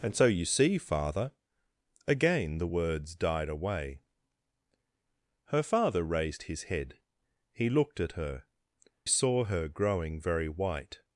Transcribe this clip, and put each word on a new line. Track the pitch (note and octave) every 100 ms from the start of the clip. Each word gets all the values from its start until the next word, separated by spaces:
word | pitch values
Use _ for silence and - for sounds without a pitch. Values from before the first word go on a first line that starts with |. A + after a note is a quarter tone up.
"And | A2+
so | -
you | B2+ F#2
see, | E2 - D3+ G3
father." | - D2+ D2 D#2+ B2+ _ _ _ _ _ _ _ -
Again | C#3 D#3 F3 E2 D#2+
the | F2
words | F2 E2 D#2 D2+ E2+
died | E2+ D#2+ D2+
away. | D2+ F#2 F#2 C#2 C#2 _ _ _ _ _ _ _ _ _ _ _ _ _ _ _
Her | D3
father | D3+ A3+ G#3 F#2+
raised | D#2+ E2 D#2 -
his | - D#2+
head; | - E2+ C2+ - _ _ _ _ _
he | - A#2
looked | C#3 C#3+ -
at | E2+
her; | - D2+ C2 _ _ _ _ _ _
saw | - - C3 B2
her | A2 F#2 D#2
growing | D#2 G#2 F#2+ D#2+ D#2+
very | F2 E2 D#2+
white. | D#2 F#2+ D2+ - - _